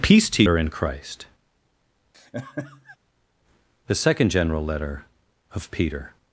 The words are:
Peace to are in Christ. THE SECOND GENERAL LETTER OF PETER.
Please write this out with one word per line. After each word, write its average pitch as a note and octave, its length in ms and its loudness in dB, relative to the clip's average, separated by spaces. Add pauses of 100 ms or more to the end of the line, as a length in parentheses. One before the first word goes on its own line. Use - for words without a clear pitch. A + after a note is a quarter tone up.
Peace G#3+ 300 6
to - 180 2
are E2+ 100 4
in D#2+ 100 0
Christ. - 580 -8 (2500)
THE G2+ 80 0
SECOND D#3 340 2
GENERAL D#2+ 340 0
LETTER D2 420 -6 (480)
OF - 180 -10
PETER. C#2+ 440 -4 (160)